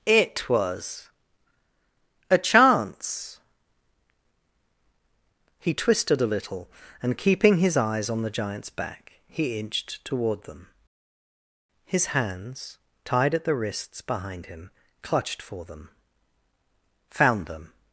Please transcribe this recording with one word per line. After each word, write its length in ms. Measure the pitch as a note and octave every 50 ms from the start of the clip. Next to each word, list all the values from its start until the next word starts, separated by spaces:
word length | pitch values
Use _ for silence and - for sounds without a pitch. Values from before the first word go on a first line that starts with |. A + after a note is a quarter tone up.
| _
It 440 | G#3+ A3 A3+ F#3 - - - - -
was 600 | B2 A2 G2 F2+ F2+ F#2 - - - - - - _ _ _ _ _ _ _ _ _ _ _ _ _ _ _ _ _ _ _ _ _ _ _ _
a 80 | F#3+ F3+
chance! 1000 | F3+ - - A3+ B3+ C4+ A#3 C#3 G#2 F#2+ - _ - - - - - - - _ _ _ _ _ _ _ _ _ _ _ _ _ _ _ _ _ _ _ _ _ _ _ _ _ _ _ _ _ _ _ _ _ _ _ _ _ _ _ _ _ _ _ _ _
He 160 | - F3 D3
twisted 460 | - - - - - - - D3+ C3
a 60 | B2+
little, 420 | G#2+ G#2+ G2 - - G2 F#2 F2 _ _ - - - - - -
and 140 | B2 B2
keeping 400 | - - G3 F#3 F#3+ - G#3 G3+
his 200 | E3 F3+ F#3 D#3
eyes 320 | C#3+ A2+ A2 A2 A2 G#2 A2
on 140 | A2+ A2+ A2+
the 80 | A2
giant's 400 | A2 - G#2+ G2+ G2+ - - -
back, 480 | _ - E2+ D#2+ E2 - _ - _ _ _
he 320 | _ - - D#3+ B2+ A2+ G#2+
inched 440 | G#2+ G#2+ - - - - - - _
toward 400 | - C#3 B2 A#2 A2+ G#2+ G2 -
them. 240 | - D#2+ D#2+ E2+ _ _ _ _ _ _ _ _ _ _ _ _ _ _ _ _ _ _ _ _ _ _ _ _
His 220 | _ - F3+ -
hands, 680 | - - C#3 A#2+ G2+ F#2 F#2 G2 A#2+ C3 - - - - _ _ _ _ _ _
tied 300 | - B2+ B2 C3 D3 D#3
at 100 | E3 -
the 100 | E3 D3+
wrists 460 | B2 A2 G#2 F#2 - - - - -
behind 460 | - - B2+ G2 F#2 G2 F#2 F2+ E2+
him, 260 | - F2+ D#2+ F2 G2+ _ _ _ _ _ _
clutched 400 | - - E3 C#3 - - - -
for 220 | - - G#2 F2+ E2
them; 260 | - D#2+ D#2 D#2 - _ _ _ _ _ _ _ _ _ _ _ _ _ _ _ _ _ _ _ _ _ _ _ _
found 380 | - - D3+ C3 A#2 G2+ E2
them. 260 | D#2+ D#2+ D#2+ E2 E2 _ _ _ _